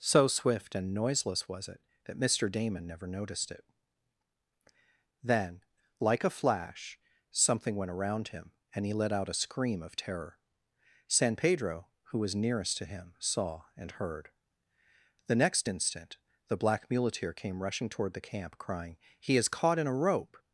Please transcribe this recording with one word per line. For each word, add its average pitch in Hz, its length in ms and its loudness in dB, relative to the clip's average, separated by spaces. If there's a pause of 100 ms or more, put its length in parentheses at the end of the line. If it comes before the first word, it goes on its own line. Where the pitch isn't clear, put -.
So 139 240 8
swift - 460 0
and 95 220 -2
noiseless 110 520 0
was 92 200 -10
it 92 120 -14 (260)
that - 120 -10
Mister 123 320 2
Damon 98 380 -2
never 85 180 -10
noticed 95 460 -6
it. - 120 -14 (1600)
Then, 101 400 0 (380)
like 113 240 4
a 185 80 2
flash - 680 -2 (360)
something 113 440 2
went 92 140 -2
around 101 380 -2
him, 80 220 -14 (240)
and 101 100 0
he 104 80 -2
let 107 200 2
out 98 160 0
a 95 40 -4
scream 120 480 -2
of 82 140 -12
terror. 87 420 -8 (720)
San 113 300 4
Pedro, 120 500 0 (180)
who - 120 -4
was 101 180 0
nearest 110 420 0
to - 80 -6
him, 90 340 -12
saw 82 420 -2 (160)
and 85 140 -10
heard. 80 400 -6 (960)
The 120 80 4
next 135 340 4
instant - 480 -4 (320)
the 104 100 0
black 107 320 2
muleteer 117 440 0
came 95 280 -6
rushing 98 280 -4
toward 98 240 -4
the - 160 -12
camp, 95 280 -8
crying: 85 380 -6 (240)
"He 135 160 2
is 113 160 4
caught 165 260 2
in 156 80 0
a 131 80 0
rope! 139 480 0 (120)